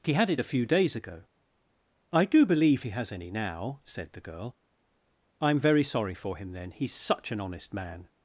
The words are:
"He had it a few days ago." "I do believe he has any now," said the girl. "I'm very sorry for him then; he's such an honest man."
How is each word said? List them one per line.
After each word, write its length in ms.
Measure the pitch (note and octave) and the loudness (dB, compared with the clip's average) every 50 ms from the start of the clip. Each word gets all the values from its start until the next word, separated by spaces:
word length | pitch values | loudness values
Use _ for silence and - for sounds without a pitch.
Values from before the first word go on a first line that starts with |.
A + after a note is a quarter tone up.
| - | 0
"He 100 | - C#3 | 2 2
had 160 | E3 A3+ F#3+ | 2 2 2
it 120 | E3 B2 | 0 -2
a 40 | A#2 | -2
few 220 | - - B2+ A#2 | -2 0 0 2
days 300 | A2 D#3 F#3 F#3+ D3+ - | 2 4 2 2 2 0
ago." 280 | A2+ - G2 E2+ E2 - _ _ _ _ _ _ _ _ _ _ _ _ _ _ _ _ _ - | -6 -10 -10 -14 -14 -18 _ _ _ _ _ _ _ _ _ _ _ _ _ _ _ _ _ 2
"I 120 | D#3+ F#3+ | 2 2
do 200 | G3+ - D#4 C#4+ | 6 6 6 6
believe 380 | F3 F3 D3+ D#3+ D#3 C#3 - | 6 6 6 6 6 4 4
he 80 | - A#2+ | 0 -6
has 220 | F#2+ B2 A#2 - | -6 -6 -6 -6
any 200 | G#2+ F2+ F2 F2 | -8 -10 -10 -6
now," 480 | G2 A2 A2 F#2+ E2 E2 F#2 B2 C#3+ C#3 _ | -6 -4 -4 -4 -4 -6 -6 -8 -8 -10 _
said 260 | - - - E2+ D#2+ | -12 -10 -10 -10 -10
the 80 | - - | -12 -16
girl. 340 | - E2+ D#2+ E2 G2+ A#2+ - _ _ _ _ _ _ _ _ _ _ _ _ _ _ _ _ _ | -14 -14 -12 -10 -10 -12 -12 _ _ _ _ _ _ _ _ _ _ _ _ _ _ _ _ _
"I'm 180 | D3+ D3 D3+ C#3+ | 0 2 2 4
very 240 | C3 D3+ D3+ D3+ C#3 | 4 4 4 4 4
sorry 300 | - - B2+ G#2+ F#2+ F2+ | 2 0 -2 -2 -2 -6
for 220 | - - G2+ F2+ | -6 -6 -6 -6
him 160 | D#2+ G2+ F#2 | -6 -8 -10
then; 200 | F#2 F2+ F2+ F2+ | -10 -10 -10 -12
he's 220 | - - C#3 A#2+ - | -6 -6 -6 -6 -6
such 380 | - - - D#3+ - - - | -8 -2 -2 -2 -2 -2 -8
an 80 | A#2 G#2 | -8 -6
honest 340 | G2 F#2 F2+ E2 - - - | -6 -8 -8 -10 -12 -10 -8
man." 340 | G2 F#2 F2 E2 F2 F2 _ _ _ | -8 -8 -8 -12 -14 -16 _ _ _